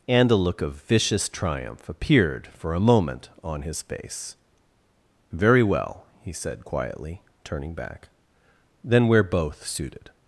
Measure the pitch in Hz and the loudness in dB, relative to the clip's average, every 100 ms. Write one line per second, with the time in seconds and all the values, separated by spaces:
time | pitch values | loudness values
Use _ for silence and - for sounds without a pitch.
0 | - 123 123 107 90 - 76 69 - 113 | 2 4 6 4 2 -2 -6 -8 0 2
1 | - 104 - - 92 71 60 57 - - | 2 -2 -4 -4 -4 -4 -8 -12 -14 -10
2 | - 143 82 62 - - 82 85 110 117 | 2 4 4 -2 -14 -10 -4 0 4 4
3 | 76 64 - _ 82 76 76 76 - - | 2 -6 -16 _ -10 -8 -8 -10 -10 -12
4 | - - - - _ _ _ _ _ _ | -12 -14 -16 -20 _ _ _ _ _ _
5 | _ _ _ 82 104 127 107 73 50 - | _ _ _ 0 4 4 4 0 -2 -10
6 | _ _ - 82 - 58 - 71 64 50 | _ _ -14 -10 -10 -10 -8 -6 -6 -10
7 | 78 87 _ _ - 78 73 82 62 - | -12 -14 _ _ -10 -10 -8 -10 -12 -14
8 | - _ _ _ _ _ _ _ - 120 | -20 _ _ _ _ _ _ _ 2 4
9 | 117 113 95 92 78 - - - 69 - | 6 4 4 0 -2 -6 -12 -10 -10 -12
10 | - _ | -20 _